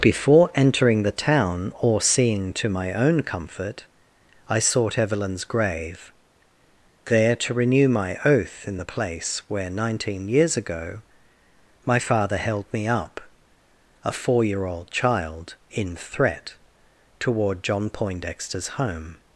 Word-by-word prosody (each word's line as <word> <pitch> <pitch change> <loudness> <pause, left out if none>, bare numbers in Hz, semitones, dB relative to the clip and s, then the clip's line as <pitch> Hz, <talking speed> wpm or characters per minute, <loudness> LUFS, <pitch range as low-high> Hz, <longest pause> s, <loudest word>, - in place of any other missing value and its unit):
Before 160 +5 +7
entering 125 -5 +4
the 105 - +1
town 105 -7 0
or 110 -4 +2
seeing 105 -8 +3
to 115 - -1
my 95 -1 -3
own 145 - +3
comfort, 90 - -8 0.6
I 110 - +2
sought 110 -1 +3
Evelyn's 100 -4 -2
grave, 90 -8 -4 0.9
there 115 +1 +4
to 120 - -2
renew 125 +3 +4
my 100 -8 0
oath 140 -9 +2
in 100 -2 -7
the 90 - -8
place 85 -6 -4
where, 95 -3 -5
nineteen 105 -1 -4
years 155 +7 +4
ago, 85 -3 -7 0.9
my 125 -1 +4
father 105 -5 0
held 105 0 -4
me 110 -3 -4
up, 115 -10 -2 0.8
a - - -2
four 120 -3 +1
year 100 -2 -2
old 85 -1 -9
child, 85 -10 -2 0.2
in 90 -7 -5
threat, - - -2 0.7
toward 100 -6 -1
John 105 +1 -1
Poindexter's 90 -7 -6
home. 80 0 -6
105 Hz, 130 wpm, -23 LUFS, 95-120 Hz, 0.9 s, Before